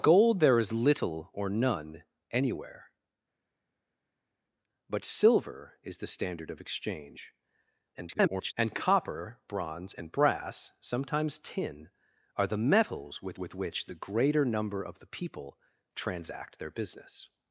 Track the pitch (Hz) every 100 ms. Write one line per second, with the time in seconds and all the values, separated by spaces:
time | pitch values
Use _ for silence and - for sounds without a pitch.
0 | 151 185 233 196 151 117 104 113 127 147
1 | 95 80 80 - 98 104 127 87 76 78
2 | _ _ _ 120 135 82 71 - - _
3 | _ _ _ _ _ _ _ _ _ _
4 | _ _ _ _ _ _ _ _ _ 104
5 | - - 214 226 98 67 73 _ - 92
6 | 101 - 95 85 80 80 92 - 110 85
7 | 71 69 - _ _ _ _ _ _ -
8 | 87 - 196 95 - - 113 - - 196
9 | - 78 95 120 - 101 82 80 92 -
10 | 82 139 143 85 76 - - _ - 123
11 | 135 151 156 - - - 127 73 78 _
12 | _ _ _ - 98 104 117 202 - 78
13 | 71 - 95 90 90 92 92 - - 85
14 | - 107 139 151 131 107 107 98 87 -
15 | - - 175 - 69 _ _ _ _ -
16 | 110 87 82 - - - 78 - 104 -
17 | - - - _ _